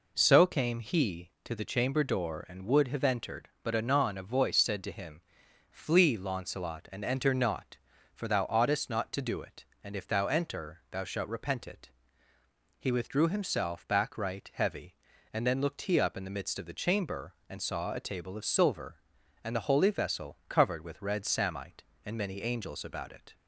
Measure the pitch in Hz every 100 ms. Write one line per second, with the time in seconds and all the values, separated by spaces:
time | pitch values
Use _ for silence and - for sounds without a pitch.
0 | _ - - 143 180 147 120 117 113 175
1 | 117 85 87 _ - 107 107 127 127 147
2 | 135 107 85 80 - 90 95 143 135 131
3 | 135 120 - 73 - _ - 110 117 143
4 | 117 98 95 131 113 - - 104 95 90
5 | 85 78 _ _ _ _ _ - - 170
6 | 170 107 95 92 90 98 87 80 - 98
7 | 104 131 139 131 120 87 - - _ _
8 | _ - 110 104 - 110 120 147 - 113
9 | - - 120 90 71 - - _ 101 101
10 | - 101 98 151 170 90 78 85 _ 95
11 | 95 110 87 110 - 131 - - - _
12 | _ _ _ _ _ _ _ _ 135 120
13 | - 139 160 208 196 120 87 87 - 101
14 | 110 - 98 95 - - 104 76 78 _
15 | _ _ _ 113 120 131 139 - - 165
16 | 90 101 95 98 - - 85 - - 202
17 | 156 71 71 _ _ 98 - 90 92 135
18 | - 92 87 104 - - 170 90 67 -
19 | _ _ _ _ 117 120 - 139 190 190
20 | 92 - 87 - _ 165 143 82 80 -
21 | 98 104 92 - 98 80 69 - _ _
22 | 104 113 101 95 101 120 85 73 80 76
23 | 67 - - -